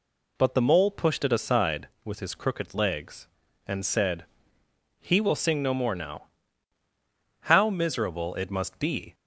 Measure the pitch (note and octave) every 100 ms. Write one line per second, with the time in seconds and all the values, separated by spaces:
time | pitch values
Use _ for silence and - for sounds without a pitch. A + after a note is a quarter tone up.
0 | _ _ _ _ C3 C3 A#2+ E3+ G3+ -
1 | E3 - C3 A#2+ - A#2+ F2 D2+ - _
2 | A2 F#2+ F#2 - C3+ - G#2 G2 G#2 D2+
3 | D2 - - _ _ _ - G2 F#2+ A#2
4 | G2 E2+ - _ _ _ _ _ _ _
5 | - F#3 G#3+ D3+ - D3+ C3+ C3 B2 F2+
6 | D2+ D2 - _ _ _ _ _ _ _
7 | _ _ _ _ - E3+ G#3+ F#3 E3+ C3+
8 | G2+ E2 E2+ F2+ F#2 F#2+ F#2 _ - C#3
9 | - _